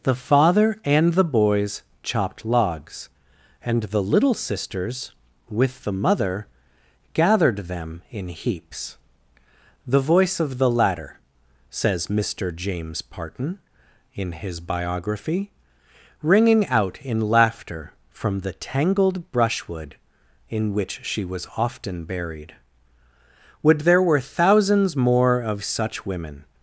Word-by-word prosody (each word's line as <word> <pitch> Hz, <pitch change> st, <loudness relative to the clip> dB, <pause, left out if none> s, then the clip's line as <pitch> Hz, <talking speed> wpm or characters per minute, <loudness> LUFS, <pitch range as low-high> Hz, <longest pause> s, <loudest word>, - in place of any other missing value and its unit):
The 130 Hz, -, +2 dB
father 170 Hz, -, +4 dB
and 155 Hz, +4 st, +4 dB
the 190 Hz, +3 st, +5 dB
boys 105 Hz, -, +1 dB, 0.2 s
chopped -, -, -3 dB
logs, 110 Hz, -10 st, -1 dB, 0.5 s
and 120 Hz, -1 st, 0 dB
the 105 Hz, 0 st, -1 dB
little 245 Hz, -, +3 dB
sisters, 100 Hz, -, -5 dB, 0.4 s
with 130 Hz, +4 st, -1 dB
the 105 Hz, -, -3 dB
mother, 95 Hz, 0 st, 0 dB, 0.7 s
gathered 160 Hz, -, +3 dB
them 85 Hz, -2 st, -8 dB
in 100 Hz, -6 st, -8 dB
heaps, 85 Hz, +2 st, -6 dB, 0.9 s
the 135 Hz, +3 st, +3 dB
voice 175 Hz, +7 st, +3 dB
of 140 Hz, -6 st, -2 dB
the 130 Hz, -1 st, +3 dB
latter, 95 Hz, -10 st, 0 dB, 0.5 s
says 80 Hz, +5 st, -1 dB
Mister 105 Hz, -3 st, -2 dB
James 85 Hz, -2 st, -5 dB
Parton, 165 Hz, +10 st, -8 dB, 0.6 s
in 95 Hz, -3 st, -5 dB
his 85 Hz, 0 st, -8 dB
biography, 95 Hz, -, -4 dB, 0.7 s
"ringing 215 Hz, +5 st, +6 dB
out 110 Hz, -7 st, 0 dB
in 115 Hz, -5 st, -3 dB
laughter 110 Hz, -8 st, +1 dB, 0.2 s
from 100 Hz, -3 st, -3 dB
the 95 Hz, -1 st, -6 dB
tangled 185 Hz, -, 0 dB
brushwood 85 Hz, -, -2 dB, 0.5 s
in 110 Hz, -2 st, -2 dB
which 100 Hz, -2 st, -4 dB
she 105 Hz, -, -3 dB
was 90 Hz, 0 st, -7 dB
often 105 Hz, -7 st, -4 dB
buried." 85 Hz, -3 st, -8 dB, 1.1 s
Would 155 Hz, 0 st, +6 dB
there 175 Hz, +3 st, +6 dB
were 160 Hz, -6 st, +4 dB
thousands 195 Hz, -, +4 dB
more 125 Hz, -1 st, +3 dB
of 105 Hz, -3 st, -4 dB
such 110 Hz, +1 st, -3 dB
women 80 Hz, -7 st, -8 dB
110 Hz, 115 wpm, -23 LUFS, 95-150 Hz, 1.1 s, ringing